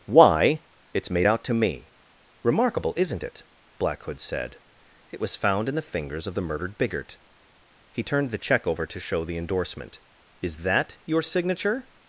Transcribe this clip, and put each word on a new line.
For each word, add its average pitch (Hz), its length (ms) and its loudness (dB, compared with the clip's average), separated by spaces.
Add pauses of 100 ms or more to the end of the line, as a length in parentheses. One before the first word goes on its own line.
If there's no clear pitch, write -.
"Why, 120 560 6 (340)
it's - 160 -2
made 90 160 4
out 110 180 4
to 123 100 -2
me!" 90 360 0 (520)
"Remarkable, 180 540 0
isn't 151 260 -2
it?" - 220 -10 (340)
Black 78 260 -2
Hood 73 140 -8
said. - 380 -6 (540)
"It - 100 -14
was - 160 -4
found 104 320 0
in 139 80 -4
the 160 60 -2
fingers 78 440 -6
of 92 100 -6
the 92 120 -2
murdered 78 300 -6
Biggert." 92 400 -4 (760)
He 117 100 -6
turned 143 280 0
the 107 80 -4
check - 280 0
over 82 200 0
to - 140 -12
show 82 260 -2
the 85 100 -4
endorsement. 85 640 -4 (400)
"Is 80 200 -6
that 95 440 0
your 160 180 0
signature?" 185 680 -2 (200)